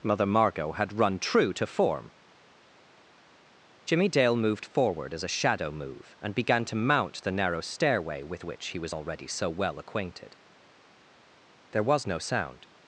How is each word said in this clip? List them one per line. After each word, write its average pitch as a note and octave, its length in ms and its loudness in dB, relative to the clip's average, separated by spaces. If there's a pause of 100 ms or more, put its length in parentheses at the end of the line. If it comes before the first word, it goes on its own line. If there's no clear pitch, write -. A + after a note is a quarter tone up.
Mother G#2 220 2
Margot G2 480 4
had G2+ 240 -2
run G2 220 4
true C#3+ 340 2
to - 140 -2
form! D#2 420 0 (1800)
Jimmie F3 240 4
Dale B2+ 260 4
moved A2 300 2
forward D#2+ 480 0
as E2 100 -6
a F2+ 40 -4
shadow F2+ 420 0
move, C#2+ 520 -10
and G#2 120 -4
began A#2 320 2
to A2+ 100 -8
mount A#2 460 0
the G2 100 -2
narrow F#2 300 0
stairway E2 640 -2
with E2 200 -8
which E2+ 240 -10
he - 120 -8
was D#2+ 140 -6
already D#2 360 -8
so - 220 -4
well E2 300 -2
acquainted. - 580 -8 (1300)
There G#2+ 120 0
was C3+ 240 2
no F2 120 -2
sound. D2+ 480 -4 (200)